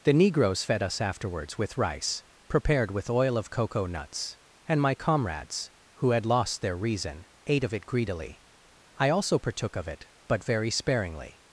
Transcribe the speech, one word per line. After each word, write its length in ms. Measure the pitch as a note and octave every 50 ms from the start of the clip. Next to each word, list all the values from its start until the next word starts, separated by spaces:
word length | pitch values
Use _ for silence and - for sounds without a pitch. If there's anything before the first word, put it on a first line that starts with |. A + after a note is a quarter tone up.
| _
The 100 | D3+ C#3
negroes 500 | D3+ F#3 G#3 D#3+ D#3 A#2 F#2+ F#2+ -
fed 200 | - - A2+ G2+
us 200 | G2+ F#2 - -
afterwards 560 | A2+ G2 F#2 - - G2 F2 E2 D2 C#2+ -
with 200 | - G#2+ - -
rice, 460 | C3 A2+ E2+ D2 C#2+ - - - - - - - - -
prepared 420 | - - D3+ - - D3+ C3+ A#2 F#2+
with 200 | G2 G2+ - -
oil 280 | A#2+ B2 C3 C3+ A#2+
of 140 | A2+ G2+ -
cocoa 340 | - - A2+ G#2 - A2 F#2+
nuts; 520 | F2+ F2 D#2 C#2+ - - - - - - - - - - - -
and 160 | - E3 D3
my 140 | C#3+ C#3 C3+
comrades, 760 | - - E3 D#3 D3+ A#2+ F2+ D#2 D2+ D#2 - - - - - - - - - -
who 160 | - C3+ B2
had 140 | A#2 A#2 G#2+
lost 360 | A2+ A#2+ B2 A#2 - - -
their 160 | - G2 F2
reason, 480 | F2 G#2 A#2 A2 F#2 - E2 C#2+ D#2 F2 - - - -
ate 180 | - D3 C#3+ B2+
of 80 | A#2 A2+
it 120 | G2+ -
greedily. 600 | - - B2 A#2 G2+ F#2 E2 D#2 - - - - - - - - - - - - - -
I 120 | - C#3 C#3
also 300 | D#3+ G3 F#3+ - E3+ C3+
partook 360 | - B2 - - - - -
of 140 | G2+ E2 -
it, 180 | D2+ - - - - - - -
but 120 | B2 G2+
very 300 | - - A#2+ A2 A2 A2+
sparingly. 720 | - - - - - A#2+ G2 F2 D#2+ D2+ B1+ - - - - -